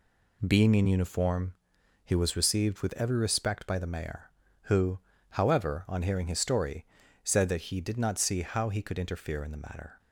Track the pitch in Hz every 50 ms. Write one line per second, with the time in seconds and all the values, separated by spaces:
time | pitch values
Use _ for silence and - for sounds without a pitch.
0 | _ _ _ _ _ _ _ _ 104 92 98 101 107 110 110 104 98 95 95 92
1 | 90 - - 90 90 90 90 90 92 90 - _ _ _ _ _ _ _ _ _
2 | _ - 95 87 85 85 - 85 - - - 107 104 107 95 - - 90 - -
3 | 120 120 127 117 113 104 - - - 107 101 - - - 95 92 90 87 85 82
4 | 80 80 80 - - _ _ _ _ _ _ _ _ - 107 95 92 92 92 95
5 | _ _ _ _ _ _ - - 95 123 165 143 - 78 73 80 - - 90 90
6 | 87 98 98 92 87 87 87 - - - 131 110 85 69 - - - _ _ _
7 | _ _ _ _ _ - - 107 95 90 90 82 - - 95 92 87 - 110 120
8 | 120 110 98 - - - 101 90 85 - - 117 113 110 98 107 - - 90 87
9 | 90 - 90 - - - 78 73 73 76 76 73 76 - - - - - - _
10 | _ _